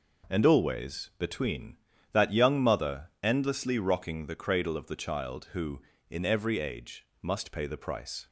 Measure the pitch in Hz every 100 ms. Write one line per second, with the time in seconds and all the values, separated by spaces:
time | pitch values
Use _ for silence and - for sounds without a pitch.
0 | _ _ - 95 135 147 78 60 67 -
1 | - _ 85 - 127 71 57 - _ _
2 | _ 107 104 107 123 143 123 98 76 69
3 | 76 _ 107 131 135 135 127 123 95 90
4 | - 80 76 82 - 92 85 78 73 80
5 | - 73 64 65 - 95 78 69 _ _
6 | _ 85 90 110 110 107 73 60 60 -
7 | _ _ 82 101 - 85 71 73 - 60
8 | - - -